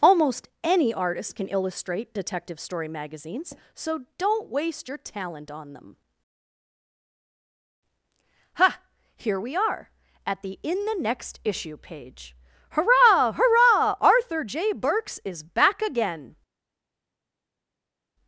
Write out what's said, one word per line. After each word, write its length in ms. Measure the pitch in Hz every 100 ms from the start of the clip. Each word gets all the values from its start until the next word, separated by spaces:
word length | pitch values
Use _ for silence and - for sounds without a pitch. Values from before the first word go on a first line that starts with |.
Almost 460 | 330 359 294 - - _
any 300 | 294 370 247
artist 420 | 208 180 - -
can 120 | - 190
illustrate 640 | 196 185 - - 180 240
detective 460 | 208 - 180 - 160
story 280 | - 175 156
magazines, 640 | 160 151 151 156 226 339 - _
so 300 | - 320 320 247 -
don't 320 | 392 440 170
waste 400 | 262 330 - -
your 100 | 294
talent 540 | - 208 180 156 151
on 220 | 151 143
them. 240 | 143 101 - _ _ _ _ _ _ _ _ _ _ _ _ _ _ _ _ _ _ _ _ _ _ _ _ _
Ha! 260 | - 349 - _ _ _ _
Here 240 | 233 196
we 160 | 233 320
are 340 | 427 - - _ _ _
at 200 | - 190
the 160 | 190 190
"In 220 | 285 370
the 120 | 415 427
Next 420 | 220 254 - -
Issue" 340 | 214 - 160 151
page. 580 | - 156 127 - - _ _ _ _
Hurrah! 640 | - 359 508 480 359 240 180
Hurrah! 580 | 480 466 480 392 240 -
Arthur 460 | 302 480 - 320
J. 280 | 220 254 427
Burks 460 | 269 262 403 - -
is 180 | 196 165
back 380 | 156 - 311 403
again! 560 | 427 233 202 165 143 - _ _ _ _ _ _ _ _ _ _ _ _ _ _ _ _ _ _